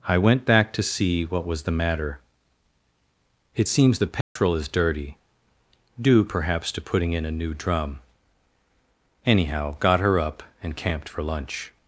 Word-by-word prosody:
I 90 0 +3
went 115 +7 +4
back 110 -1 +5
to 110 - -1
see 90 -4 0
what 90 0 -4
was 80 -3 -5
the 90 - -3
matter, 80 -4 -2 1.3
it - - +1
seems 130 -4 +5
the - - +2
petrol 85 - -1
is 75 -3 -4
dirty 75 -4 -2 0.8
due 120 -3 +6
perhaps 85 -3 -2
to - - -6
putting 85 -3 -1
in 80 -1 -3
a 80 - -5
new 80 0 -5
drum, 75 -4 -3 1.2
anyhow 75 -9 +1
got 90 -1 +4
her 100 -3 +3
up 75 0 -5 0.2
and - - -7
camped - - -4
for - - -7
lunch. 75 -3 -6
85 Hz, 155 wpm, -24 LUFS, 75-95 Hz, 1.3 s, due